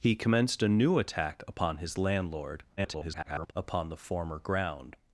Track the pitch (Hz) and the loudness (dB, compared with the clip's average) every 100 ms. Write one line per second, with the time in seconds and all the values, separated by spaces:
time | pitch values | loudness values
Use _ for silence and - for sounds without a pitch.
0 | 120 110 113 113 123 - 107 107 143 175 | 4 4 4 4 4 2 4 6 6 4
1 | - - 76 - - - 87 78 82 95 | 2 -2 -2 -4 -14 -2 -2 0 -6 0
2 | 95 98 90 78 71 78 - - 98 - | 2 2 0 -4 -6 -10 -10 -4 -4 -4
3 | 80 76 82 76 78 - - 90 82 80 | -6 -8 -6 -6 -6 -8 -2 -4 -4 -8
4 | - 90 82 76 - 95 90 71 65 - | -6 -4 -4 -6 -2 -2 -2 -6 -14 -18
5 | _ | _